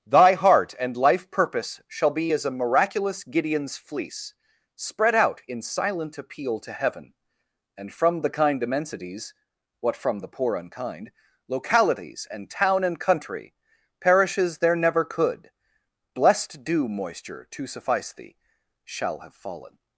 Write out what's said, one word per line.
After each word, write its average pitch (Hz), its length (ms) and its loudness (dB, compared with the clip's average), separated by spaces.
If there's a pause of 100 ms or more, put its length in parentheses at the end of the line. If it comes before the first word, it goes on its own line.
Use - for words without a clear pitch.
Thy 170 280 8
heart 156 460 4
and 127 180 -4
life 147 320 4
purpose - 580 -2
shall - 220 0
be 160 240 0
as 147 140 0
a 139 60 0
miraculous 180 720 0
Gideon's 151 520 -2
fleece, - 560 -10 (440)
spread - 360 -2
out 208 320 2
in 120 160 -8
silent 170 560 -6
appeal 127 440 -6
to 120 100 -14
Heaven; 101 440 -4 (640)
and 101 160 -12
from 170 280 2
the 143 80 -2
kind 147 340 0
Immensities, 113 680 -6 (480)
what 117 160 -2
from 110 220 -4
the 92 100 -12
poor 120 260 -2
unkind 90 560 -10 (380)
Localities 131 840 0
and 101 180 -12
town 190 360 0
and 175 120 -2
country 101 580 -2 (440)
Parishes 185 600 2
there 170 180 4
never 165 260 2
could, 151 480 -2 (600)
blessed 147 500 2
dew 151 240 0
moisture 87 640 -8
to 135 160 -8
suffice 120 460 -4
thee 55 240 -20 (480)
shall 85 340 -6
have 78 160 -18
fallen! 82 440 -14 (200)